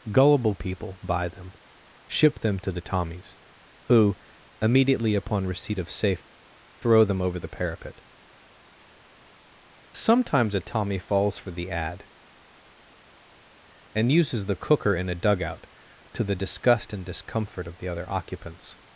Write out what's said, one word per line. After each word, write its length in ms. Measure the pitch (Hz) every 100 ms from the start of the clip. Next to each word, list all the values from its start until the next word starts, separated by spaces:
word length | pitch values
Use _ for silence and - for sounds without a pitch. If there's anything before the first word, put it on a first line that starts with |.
| -
Gullible 460 | 104 143 147 113
people 420 | 101 92 92 98 95
buy 260 | 90 87 90
them, 240 | 92 90 - - - - - -
ship 320 | - 151 -
them 180 | 110 98
to 120 | -
the 100 | 87
Tommies, 540 | - 92 85 85 - - - - - -
who, 340 | - 120 104 95 - - - -
immediately 540 | 110 131 131 127 113
upon 320 | 104 - 104
receipt 320 | 95 90 - 101
of 120 | 85
safe 340 | - 104 92 - - - - - -
throw 240 | 117 110
them 180 | 104 95
over 180 | 92 87
the 100 | 87
parapet. 520 | - 87 82 - - - - - - - - - - - - - - - - - - - - -
Sometimes 640 | - - 247 240 143 110
a 40 | 98
Tommy 380 | - 113 101 98
falls 400 | - 101 101 -
for 140 | -
the 180 | 85 90
Ad., 380 | 85 82 90 - - - - - - - - - - - - - - - - - - -
and 180 | 107 117
uses 340 | 160 156 113 98
the 100 | 95
cooker 380 | - 147 104
in 160 | 90 92
a 40 |
dugout 520 | 87 104 98 82 82 - - - - -
to 120 | -
the 120 | 101
disgust 580 | 95 95 - 127 120 -
and 120 | 98
discomfort 640 | 90 85 - 117 107 - 87
of 120 | 85
the 100 | 92
other 200 | 85 92
occupants.) 680 | 95 - 90 - 87 - - -